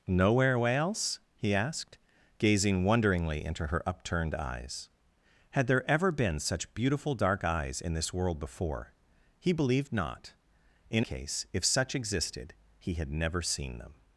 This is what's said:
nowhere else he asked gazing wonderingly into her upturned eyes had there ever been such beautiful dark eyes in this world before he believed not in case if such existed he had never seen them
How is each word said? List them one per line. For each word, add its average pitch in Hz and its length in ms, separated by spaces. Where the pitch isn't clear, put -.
nowhere 117 500
else 151 520
he 104 180
asked 110 440
gazing 101 460
wonderingly 92 600
into 80 240
her 82 200
upturned 82 460
eyes 64 560
had 135 160
there 131 220
ever 165 220
been 110 280
such - 340
beautiful 139 400
dark 101 300
eyes 80 380
in 85 120
this 80 200
world 90 260
before 73 540
he 180 140
believed 139 400
not 80 420
in 113 140
case - 520
if 92 140
such - 280
existed 104 600
he 92 140
had 78 180
never 82 300
seen 64 360
them 62 160